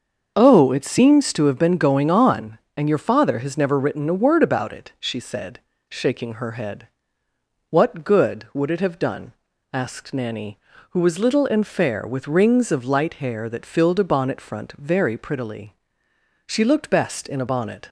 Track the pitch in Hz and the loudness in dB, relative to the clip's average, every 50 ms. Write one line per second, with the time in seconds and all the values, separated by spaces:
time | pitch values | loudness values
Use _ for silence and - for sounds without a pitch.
0 | _ _ _ _ _ _ _ 196 233 277 262 180 139 131 127 139 - - - - | _ _ _ _ _ _ _ 6 8 8 8 8 6 4 2 -2 -4 -2 2 4
1 | 247 277 294 294 - - - - 151 143 131 123 165 170 180 160 160 139 139 139 | 6 6 6 6 4 0 -2 2 2 2 2 2 2 2 2 2 2 2 2 2
2 | 143 151 170 214 262 226 120 117 110 110 110 - _ _ _ - 147 147 151 143 | 2 2 4 4 4 4 2 0 -6 -12 -16 -20 _ _ _ -4 -2 -2 -2 -2
3 | - - 233 285 294 - 117 117 123 143 - 151 143 131 143 139 131 147 - 147 | 0 0 2 2 2 0 -2 -4 -6 -6 -2 -2 0 0 0 0 0 -2 -2 -2
4 | 143 156 180 190 226 277 330 339 247 139 131 104 107 107 - - - - _ _ | -4 -4 -2 0 2 2 4 2 2 2 0 -2 -4 -6 -10 -14 -18 -20 _ _
5 | - - - 123 - - - 104 95 90 - - _ _ _ _ _ _ - - | -10 -8 -8 -8 -10 -8 -10 -10 -10 -10 -14 -18 _ _ _ _ _ _ -12 -2
6 | - 147 120 - 127 117 110 110 123 113 110 117 110 104 101 107 113 _ _ _ | -2 -2 -2 -2 -8 -12 -8 -8 -10 -8 -8 -8 -10 -10 -10 -12 -18 _ _ _
7 | _ _ _ _ _ _ _ _ _ _ _ _ _ _ - 165 226 247 - 165 | _ _ _ _ _ _ _ _ _ _ _ _ _ _ 2 4 4 4 0 -10
8 | 151 - 208 190 143 104 104 110 110 - _ 143 143 139 170 170 196 185 170 _ | 0 2 4 4 4 2 -2 -8 -16 -10 _ -6 -4 -4 -2 -2 -2 -4 -2 _
9 | 160 127 95 - - 123 _ _ _ _ _ _ _ _ - 131 127 117 - - | -4 -4 -4 -6 -12 -18 _ _ _ _ _ _ _ _ -6 -6 -6 -6 -10 -16
10 | _ - - 135 123 117 113 107 107 104 104 _ _ _ _ - - _ _ 180 | _ -8 -6 -6 -4 -4 -6 -8 -10 -12 -14 _ _ _ _ -20 -20 _ _ 0
11 | 170 175 160 175 214 254 254 285 285 - 220 214 208 - - - 180 135 110 98 | 0 0 0 2 0 2 2 2 0 2 0 -2 -2 -2 -2 -2 -2 0 -2 -4
12 | 101 107 123 131 - 143 151 180 202 226 240 247 233 - 165 135 117 127 139 139 | -6 -6 -8 -8 -6 -2 2 2 4 4 4 2 2 0 -2 -4 -2 -2 0 0
13 | 151 165 - - 147 127 117 107 113 113 117 117 - - - 170 165 170 180 190 | 0 -2 -6 -6 -6 -6 -6 -6 -8 -8 -8 -10 -12 -4 0 2 2 2 2 0
14 | 202 165 151 135 131 131 - - - - - 107 110 - - - 143 139 170 196 | 0 0 0 0 0 -2 -4 -8 -10 -12 -12 -12 -10 -14 -16 -16 -4 -2 0 0
15 | 185 123 110 - - - 151 127 123 107 107 107 104 104 _ _ _ _ _ _ | 0 -2 -4 -6 -8 -8 -8 -6 -6 -10 -10 -14 -16 -18 _ _ _ _ _ _
16 | _ _ _ _ _ _ _ _ _ - - - 220 233 302 302 - - 196 170 | _ _ _ _ _ _ _ _ _ -8 -2 0 2 2 2 0 0 0 0 0
17 | 123 - - - - - 135 135 127 117 131 127 113 104 98 95 - - | 0 -2 -8 -14 -12 -8 -6 -6 -4 -4 -4 -4 -4 -6 -10 -14 -18 -20